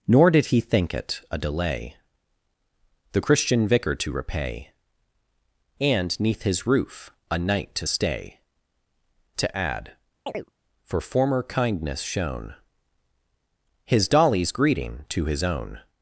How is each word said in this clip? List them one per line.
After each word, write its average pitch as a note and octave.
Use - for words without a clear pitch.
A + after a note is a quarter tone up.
Nor D3
did D#3
he A#2+
think F#2
it -
a -
delay. D2
The G2
Christian A#2+
Vicar G2+
to -
repay. C2
And G#2+
'neath A2
his F#2
roof -
a E2
night F2+
to D2+
stay; C#2
To -
add, C#2+
for E2+
former C3
kindness F2+
shown. B1+
His A2
Dolly's C3
greeting C#2+
to D#2+
his D2+
own. A#1+